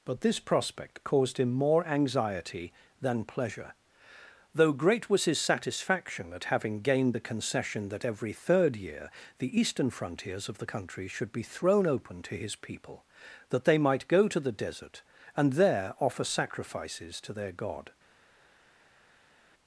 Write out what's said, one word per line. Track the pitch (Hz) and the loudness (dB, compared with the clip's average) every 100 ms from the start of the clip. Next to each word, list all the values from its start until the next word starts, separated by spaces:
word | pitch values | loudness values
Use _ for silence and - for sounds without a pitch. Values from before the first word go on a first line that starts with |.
But | - 127 | -6 0
this | 233 - | 0 0
prospect | - 156 - - - - | 2 0 0 -10 -14 -12
caused | - 143 131 - | 0 2 2 2
him | 123 | 0
more | 127 143 160 | 2 4 4
anxiety | 170 143 139 127 110 92 - 92 87 _ _ _ | 4 2 2 2 0 -4 -6 -10 -10 _ _ _
than | 127 117 | -2 -2
pleasure, | 101 - 117 120 - - _ _ - - - - _ | -4 -4 -4 -6 -14 -18 _ _ -20 -20 -20 -20 _
though | 147 160 | 4 4
great | 135 165 233 - | 6 4 2 2
was | 196 | 2
his | - 147 | 4 2
satisfaction | - 143 131 - - 185 - - 87 | 2 0 0 -6 0 0 0 -10 -10
at | 90 | -8
having | - 131 117 107 | -2 0 0 -2
gained | 107 131 131 | 2 4 4
the | 117 | 0
concession | - 110 - 131 113 113 101 | -4 -6 -2 -2 -2 -6 -6
that | 101 | -4
every | 127 104 110 | -4 -4 -6
third | - - 185 165 110 | -6 2 4 4 0
year | 90 73 73 - - _ | -8 -10 -14 -16 -20 _
the | 127 220 | 0 2
eastern | 226 - 135 | 0 0 -2
frontiers | - 95 85 101 92 - | -2 -8 -8 -8 -8 -8
of | 110 | -8
the | |
country | 123 117 92 - 92 | -8 -8 -8 -10 -10
should | - 113 | -6 -6
be | 123 | -6
thrown | 107 - 175 208 185 | -10 0 4 4 4
open | 127 - 90 | 0 -4 -14
to | - 104 | -8 -8
his | 107 - | -8 -10
people, | - 87 - - _ - - - _ | -12 -14 -14 -20 _ -20 -20 -20 _
that | 131 170 | 2 4
they | 156 | 6
might | 143 131 - | 4 2 4
go | 175 208 | 4 6
to | 170 | 2
the | 135 | -2
desert | 107 95 - - - _ - - - | -4 -8 -8 -16 -20 _ -20 -8 2
and | 143 | 2
there | 131 190 110 95 - | 6 4 4 -2 -2
offer | 135 - | -2 -2
sacrifices | 127 - 135 - - 95 82 - 85 - | -4 -2 -2 -6 -8 -8 -8 -10 -12 -14
to | - | -12
their | 107 101 | -8 -8
God. | 90 104 73 - _ _ _ _ _ _ _ _ _ _ _ _ _ _ _ _ _ | -6 -6 -6 -12 _ _ _ _ _ _ _ _ _ _ _ _ _ _ _ _ _